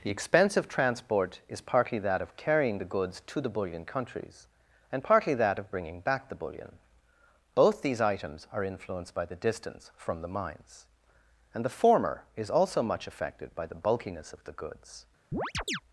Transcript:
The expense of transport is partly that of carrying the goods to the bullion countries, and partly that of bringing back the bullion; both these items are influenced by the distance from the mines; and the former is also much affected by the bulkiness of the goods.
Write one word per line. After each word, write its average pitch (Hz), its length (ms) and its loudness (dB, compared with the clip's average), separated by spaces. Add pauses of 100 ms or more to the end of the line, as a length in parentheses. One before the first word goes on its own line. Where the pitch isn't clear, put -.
The 104 80 -4
expense 180 480 4
of - 100 0
transport 113 800 0
is 107 140 -10
partly 120 380 2
that 95 240 0
of - 120 -10
carrying 143 440 2
the 95 80 -4
goods 92 420 -4
to - 140 -4
the 123 80 -2
bullion 90 340 -4
countries, - 640 -8 (460)
and 135 100 -4
partly 214 300 4
that 107 260 2
of 95 140 -10
bringing 87 300 -6
back - 280 -2
the - 60 -10
bullion; 78 380 -10 (800)
both 196 260 6
these 131 180 -2
items 95 540 0
are 107 100 -2
influenced 92 520 -6
by 87 100 -2
the 87 120 -10
distance - 600 -4
from 85 240 -4
the 85 80 -6
mines; 90 560 -8 (680)
and 117 100 -4
the - 140 -2
former 139 460 4 (120)
is 107 140 -6
also 160 320 4
much 98 240 -2
affected - 480 -8
by 82 100 -6
the 82 100 -10
bulkiness 95 600 -2
of - 100 -20
the 80 80 -10
goods. - 540 -14 (880)